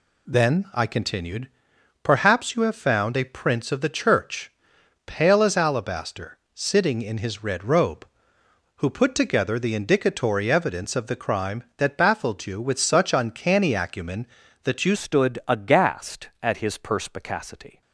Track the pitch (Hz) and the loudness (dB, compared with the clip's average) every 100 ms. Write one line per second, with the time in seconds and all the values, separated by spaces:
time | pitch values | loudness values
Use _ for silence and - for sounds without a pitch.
0 | _ _ - 120 120 170 196 120 113 - | _ _ 0 4 4 2 0 -2 -2 -2
1 | 101 101 85 107 131 _ _ _ _ _ | -2 -6 -6 -8 -10 _ _ _ _ _
2 | - 175 196 233 - 233 226 - 139 110 | 2 4 6 4 0 -2 -2 0 0 2
3 | 104 127 127 - 156 117 - 135 156 - | 2 -2 -4 -4 -2 -2 -2 -4 -4 -2
4 | - 160 - - - _ _ _ _ _ | 2 2 0 -12 -12 _ _ _ _ _
5 | - - 165 208 214 180 156 131 98 85 | -18 0 4 6 4 2 0 0 -4 -8
6 | - - - - _ - - 202 175 113 | -8 -14 -16 -18 _ -10 0 2 2 -2
7 | 104 110 117 107 110 90 101 170 113 76 | -4 -4 -4 -4 -4 -4 0 2 2 -4
8 | - _ _ _ _ _ _ _ 143 - | -18 _ _ _ _ _ _ _ -4 2
9 | 262 262 247 117 95 117 120 110 104 202 | 0 2 0 0 0 -2 -2 -4 0 2
10 | 202 - 117 101 107 160 165 87 - 127 | 2 0 0 0 2 0 0 -6 -4 -6
11 | 113 123 - 104 95 110 - _ 143 - | -4 -6 -2 -2 -2 -6 -12 _ -2 4
12 | 180 220 127 104 - 98 127 127 - 165 | 2 2 -4 -6 -8 -6 -4 -2 2 2
13 | 185 139 113 - 175 196 185 101 87 101 | 2 0 -2 -4 0 2 2 0 -2 -6
14 | 85 98 123 _ _ _ - 127 180 202 | -8 -8 -10 _ _ _ -4 0 0 0
15 | - 147 131 117 - 117 101 156 180 - | 0 2 2 0 -2 -2 4 4 4 -2
16 | - - - _ 117 104 107 - - 101 | -14 -14 -18 _ -4 -2 -4 -6 -4 -4
17 | - - - 90 - - - _ _ | -4 -12 -8 -8 -8 -18 -20 _ _